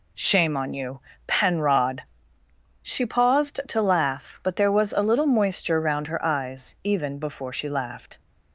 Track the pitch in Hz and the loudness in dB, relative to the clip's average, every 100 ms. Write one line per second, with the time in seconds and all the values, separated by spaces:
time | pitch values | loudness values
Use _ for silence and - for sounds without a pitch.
0 | _ - - 190 165 143 135 139 131 135 | _ -6 0 2 2 -2 -4 -4 -6 -8
1 | - - - - 196 170 151 135 127 135 | -16 -20 -6 0 0 2 4 4 2 -2
2 | - _ _ _ _ _ _ _ - - | -14 _ _ _ _ _ _ _ -8 -4
3 | 240 - 247 277 285 - - 226 202 175 | -2 2 4 4 2 -4 -4 0 2 2
4 | 143 135 - - 190 175 202 202 208 - | 2 -2 -12 -6 -4 2 2 4 2 0
5 | 208 233 302 233 202 180 - 160 160 147 | 2 2 4 4 2 -2 -2 0 0 -2
6 | 147 165 165 143 131 131 - - 202 202 | -2 -2 0 0 -2 -8 -10 -6 -2 -2
7 | 147 139 147 - 127 123 147 143 120 120 | -2 -4 -6 -6 -6 -4 -4 -4 -6 -10
8 | - - _ _ _ | -16 -20 _ _ _